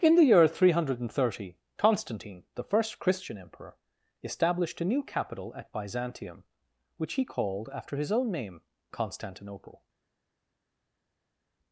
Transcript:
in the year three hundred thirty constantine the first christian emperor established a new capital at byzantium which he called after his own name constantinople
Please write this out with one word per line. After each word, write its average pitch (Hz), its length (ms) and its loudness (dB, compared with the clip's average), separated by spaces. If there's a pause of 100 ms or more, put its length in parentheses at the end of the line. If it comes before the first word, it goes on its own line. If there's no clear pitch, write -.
in 320 140 8
the 330 100 8
year 185 220 8
three 180 240 6
hundred 147 280 0 (120)
thirty 110 460 -2 (200)
constantine 107 680 0 (100)
the - 80 -6
first - 340 0
christian - 400 -2
emperor 87 400 -16 (460)
established 170 580 -2
a 170 40 -2
new 254 180 0
capital 110 540 -6
at - 160 -16
byzantium 104 720 -6 (500)
which - 200 -6
he 262 100 0
called 107 480 -4
after 139 240 -8
his 151 160 -2
own 240 180 0
name 104 300 -6 (320)
constantinople 101 920 -8 (1900)